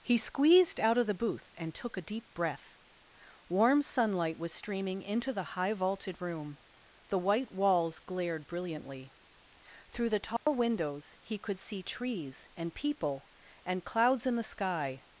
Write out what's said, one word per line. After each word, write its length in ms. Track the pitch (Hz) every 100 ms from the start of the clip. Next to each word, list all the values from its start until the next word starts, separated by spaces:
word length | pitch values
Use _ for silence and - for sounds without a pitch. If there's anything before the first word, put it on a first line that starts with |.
He 160 | - 240
squeezed 600 | - - 294 359 359 -
out 180 | 220 233
of 80 |
the 80 | 214
booth 400 | 190 233 123 - -
and 160 | 165
took 220 | - 240
a 60 | -
deep 320 | 160 220 -
breath. 460 | - 165 135 - - - - - - - - -
Warm 340 | 180 233 285
sunlight 580 | 277 - 220 190 165 165
was 120 | 170
streaming 500 | - - 196 196 190
into 300 | 196 220 269
the 240 | 208 -
high 180 | 185 185
vaulted 480 | 208 185 196 - 170
room. 360 | 175 165 151 147 - - - - -
The 100 | 190
white 320 | 180 220 269
walls 480 | 190 196 180 165 -
glared 480 | - 185 175 160 147
brilliantly. 640 | 175 180 156 135 135 131 - - - - - - - -
Through 200 | - 233
the 100 | 202
tall 360 | - 226 302
windows 600 | 262 233 220 151 143 - -
he 160 | - 214
could 220 | - 190
see 240 | - 196
trees 680 | - - 247 214 139 131 - -
and 160 | 165
people 560 | - 294 294 151 139 - - - -
and 200 | - 185
clouds 400 | - 226 240 262
in 120 | 254 233
the 60 |
sky. 600 | 226 - 190 170 139 131 - -